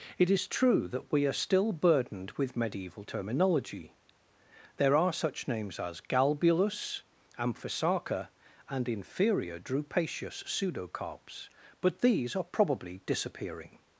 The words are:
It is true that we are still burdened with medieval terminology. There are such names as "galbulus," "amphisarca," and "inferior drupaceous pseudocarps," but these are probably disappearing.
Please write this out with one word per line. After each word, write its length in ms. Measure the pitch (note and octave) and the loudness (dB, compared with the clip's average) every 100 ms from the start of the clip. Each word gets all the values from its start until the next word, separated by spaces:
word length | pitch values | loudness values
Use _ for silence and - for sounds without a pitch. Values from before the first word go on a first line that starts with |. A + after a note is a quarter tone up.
| - - | -18 2
It 120 | F3 | 4
is 180 | F#3+ - | 4 0
true 400 | - B3+ F3+ F2+ | 2 4 4 2
that 240 | B2+ - | -6 0
we 160 | D3 C#3+ | 2 2
are 60 | |
still 380 | C3+ - F#3 A3 | -2 2 2 2
burdened 600 | D#3+ F3+ D3 A#2+ G2 F#2 | 2 4 4 2 -6 -8
with 240 | - C3 | -4 -2
medieval 480 | A#2+ A#2 G2 F#2 G#2 | 0 -2 -4 -8 -10
terminology. 960 | G2+ A2+ G2 C3 F#3 D#3+ - G2 D#2+ _ _ _ _ _ _ - - - | -8 -6 -2 0 2 2 -2 -10 -12 _ _ _ _ _ _ -20 -20 0
There 180 | C#3 D3 | 4 4
are 160 | F3+ | 2
such 340 | - D#3 - - | 0 -4 -2 -4
names 320 | A2+ G#2 - | -2 -4 -6
as 220 | F2 E2+ | -6 -8
"galbulus," 1000 | _ B2+ C#3 D3 E3+ E3 G3+ - - - _ _ _ - | _ 2 4 4 4 4 2 -2 -8 -10 _ _ _ -4
"amphisarca," 920 | B2 A#2 - - D#3+ F#3+ - F#2+ G2 _ - - - | -2 -2 -6 -2 0 0 -2 -4 -4 _ -20 -20 -6
and 180 | C3+ B2 | -4 -2
"inferior 720 | A2 - - A3 F3+ F2 E2+ | -4 -6 0 0 2 -2 -8
drupaceous 880 | F#2 C3+ D3 F#3 E3 - - - | -4 -4 0 -2 -2 -6 -8 -10
pseudocarps," 1040 | - - G3 B2+ F2+ - F2 D2 - - - - - _ | -8 -4 -4 -4 -8 -6 -8 -8 -14 -18 -18 -20 -20 _
but 200 | F3+ F3+ | -2 2
these 360 | B3+ F#3 A#2+ F#3+ | 2 2 0 -4
are 80 | |
probably 600 | - - F3+ C3+ F2+ F#2 - | -4 2 2 2 -4 -10 -4
disappearing. 760 | C3+ - - F#2+ E2 D#2+ - _ | -4 -4 -8 -8 -8 -12 -20 _